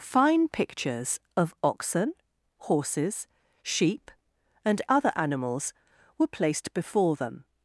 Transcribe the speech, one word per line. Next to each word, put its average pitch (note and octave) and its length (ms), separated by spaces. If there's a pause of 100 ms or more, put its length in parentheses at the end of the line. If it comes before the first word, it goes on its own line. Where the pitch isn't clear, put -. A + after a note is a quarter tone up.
Fine D#4 480
pictures - 680 (180)
of E3+ 240
oxen, F#3 520 (440)
horses, D3+ 680 (360)
sheep, - 480 (520)
and G#3 240
other C4+ 280
animals C3 580 (460)
were D#4+ 100
placed - 460
before F3 420
them. - 300 (180)